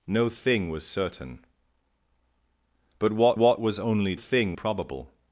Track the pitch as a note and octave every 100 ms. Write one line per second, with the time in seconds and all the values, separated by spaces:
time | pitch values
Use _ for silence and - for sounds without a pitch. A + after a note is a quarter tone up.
0 | - G#2+ A#2 A#2 B2+ A#2 F2 D#2 - -
1 | F2+ - C2 B1+ _ _ _ _ _ _
2 | _ _ _ _ _ _ _ _ _ _
3 | G#2+ G#2+ A#2+ A2 A#2 A#2 A2+ G#2 A2+ G#2+
4 | G2 F2+ - B2+ G2+ E2+ A2 G2 C2+ C2+
5 | - _ _